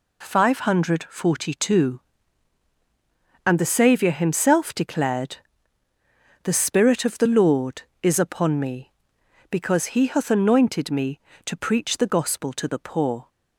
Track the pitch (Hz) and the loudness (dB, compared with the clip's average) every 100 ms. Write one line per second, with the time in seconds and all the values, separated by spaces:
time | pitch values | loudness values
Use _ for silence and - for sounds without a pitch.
0 | _ _ - 202 214 262 - 185 170 165 | _ _ -4 2 2 0 0 0 0 -4
1 | - - 180 151 - 143 - 208 135 123 | -6 -4 -2 -2 -6 -6 0 2 2 -4
2 | _ _ _ _ _ _ _ _ _ _ | _ _ _ _ _ _ _ _ _ _
3 | _ _ _ _ 185 170 165 - 240 247 | _ _ _ _ 0 0 0 4 4 4
4 | 185 156 170 151 262 320 - - 165 165 | 2 0 -2 2 4 4 2 -8 -6 -2
5 | 135 127 131 - _ _ _ _ _ _ | -2 -2 -6 -12 _ _ _ _ _ _
6 | _ _ _ _ - 180 - 196 233 247 | _ _ _ _ -4 -2 0 4 4 4
7 | 240 - 233 226 180 139 131 - _ _ | -2 0 2 4 4 2 -2 -10 _ _
8 | 185 165 175 - 165 147 135 127 127 _ | 0 0 -2 -2 -2 0 -4 -8 -16 _
9 | _ _ _ _ _ 185 - 180 - 240 | _ _ _ _ _ -6 -2 -2 0 -2
10 | 262 294 - 214 196 254 247 - 147 143 | 0 -2 0 0 4 4 2 -2 -4 -4
11 | 135 143 _ - - - - 226 - - | -4 -8 _ -16 -12 -8 -4 -4 -4 -4
12 | - 180 - - 139 - 147 131 - 165 | 0 0 -2 -6 -8 -8 -8 -8 -6 -4
13 | 139 120 - _ _ | -2 -4 -12 _ _